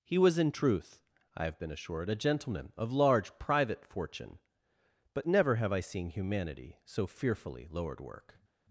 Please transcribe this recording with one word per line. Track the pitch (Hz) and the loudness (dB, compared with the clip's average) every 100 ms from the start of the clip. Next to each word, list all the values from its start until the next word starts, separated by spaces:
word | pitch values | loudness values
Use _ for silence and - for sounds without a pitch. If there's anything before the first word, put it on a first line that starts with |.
He | _ 180 | _ 6
was | 185 165 | 6 6
in | 156 | 2
truth, | - 143 92 - - _ _ _ | 4 2 2 -2 -20 _ _ _
I | - | -6
have | 80 78 | -4 -4
been | 82 | -8
assured, | 73 - 82 87 | -8 -8 -6 -4
a | |
gentleman | 110 147 147 135 90 67 | -2 0 0 -4 -6 -8
of | - 113 | -6 -4
large | 135 143 120 - - | 4 6 6 2 -10
private | - 147 123 - | 0 2 2 -2
fortune; | - 101 80 - - - _ _ _ _ _ _ _ | -8 -6 -6 -8 -14 -16 _ _ _ _ _ _ _
but | - 165 | -4 2
never | 196 147 113 | 4 4 2
have | 107 | 2
I | 95 | 0
seen | - 98 87 | -2 -6 -6
humanity | 90 95 104 85 65 67 - - | -4 -2 -2 -4 -8 -14 -18 -8
so | - | -4
fearfully | 95 - 131 107 - 62 64 | -4 -2 -2 -2 -6 -12 -8
lowered. | 82 82 65 | -6 -6 -8
work | 65 - - - _ _ _ | -12 -16 -20 -20 _ _ _